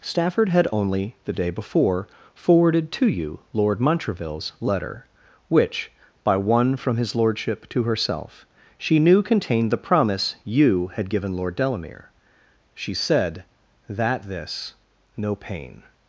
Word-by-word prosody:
Stafford 180 Hz, +5 st, +1 dB
had 175 Hz, 0 st, +4 dB
only 100 Hz, +1 st, -2 dB
the -, -, -4 dB
day 90 Hz, -3 st, -2 dB
before 90 Hz, +2 st, 0 dB, 0.3 s
forwarded 165 Hz, -2 st, +4 dB
to 255 Hz, -4 st, +3 dB
you 80 Hz, -, -5 dB
Lord 105 Hz, +1 st, 0 dB
Montreville's 85 Hz, -, -2 dB
letter, -, -, -4 dB, 0.4 s
which, -, -, +2 dB, 0.3 s
by 95 Hz, -, +3 dB
one 120 Hz, +6 st, +2 dB
from 125 Hz, -1 st, -2 dB
his 115 Hz, -2 st, -2 dB
Lordship 110 Hz, -1 st, -1 dB
to 125 Hz, -, 0 dB
herself, 115 Hz, -1 st, -3 dB, 0.3 s
she 160 Hz, -, +2 dB
knew 175 Hz, +6 st, +7 dB
contained 125 Hz, -, +1 dB
the -, -, +2 dB
promise 100 Hz, -3 st, +1 dB
you 105 Hz, -7 st, +3 dB
had 105 Hz, -4 st, -5 dB
given 100 Hz, -3 st, -2 dB
Lord 90 Hz, -1 st, -4 dB
Delamere. 125 Hz, -, -4 dB, 0.6 s
She -, -, -6 dB
said, -, -, 0 dB, 0.5 s
that 115 Hz, +2 st, -1 dB
this 90 Hz, -6 st, -8 dB, 0.4 s
no 105 Hz, -1 st, -3 dB
pain. 100 Hz, -, -12 dB
110 Hz, 135 wpm, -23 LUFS, 95-145 Hz, 0.6 s, knew